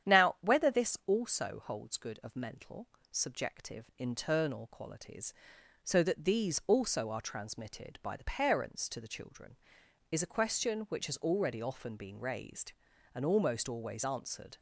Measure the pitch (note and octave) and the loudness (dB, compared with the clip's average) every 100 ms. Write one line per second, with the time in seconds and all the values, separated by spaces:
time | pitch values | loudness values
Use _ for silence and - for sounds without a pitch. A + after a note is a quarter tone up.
0 | - G3 F3+ - F3+ C#4+ D#4 A#3+ A#3 - | 10 10 10 4 4 6 8 4 0 -4
1 | - G#3 A#3+ - G2 G#2+ - G#2+ A#2 - | 2 2 2 -4 -4 -6 -8 -8 -6 -8
2 | A#2+ A2 A#2 B2+ A#2 - - F3 A#3+ _ | -8 -8 -8 -6 -6 -8 -14 -14 -14 _
3 | _ - C#3+ - - - - A2+ A2+ _ | _ -4 -4 -4 -6 -6 -12 -12 -14 _
4 | B2+ A#2 - D#3+ D#3 A2 A2+ - - G2+ | -4 -4 0 2 2 -2 -10 -12 -12 -12
5 | - - - - - - - _ - F#3 | -14 -12 -12 -14 -20 -20 -20 _ 2 4
6 | E3 - D#3 A3+ G3+ D3 - B3 A3+ - | 4 2 2 2 0 -2 4 4 4 -2
7 | A2 A2 - A2 G#2 - G#2+ - - - | -2 -4 -6 -8 -8 -10 -10 -12 -14 -8
8 | G#2 G2+ - - C#4+ E3 - - - A#2+ | -8 -4 -4 0 4 4 0 -6 -8 -8
9 | A2+ - - - - A#2+ - - _ _ | -10 -12 -12 -14 -20 -20 -20 -20 _ _
10 | _ D#3 E3+ - A3 - B3 G#3+ G#3+ - | _ -4 -2 0 0 2 0 -2 -4 -4
11 | - - - G3 D#3 A2+ A#2 - A#2+ G#2+ | -4 -2 0 2 0 0 -6 -6 -10 -8
12 | G2 G#2 B2 A2 - - - - _ _ | -10 -6 -6 -6 -8 -12 -12 -14 _ _
13 | _ B2+ C#3+ G#3 D#3+ A#2 - A#2 A2+ G#2+ | _ -4 2 4 4 0 -4 -4 -6 -4
14 | C3+ C3 - - - - | -2 -2 -6 -12 -12 -16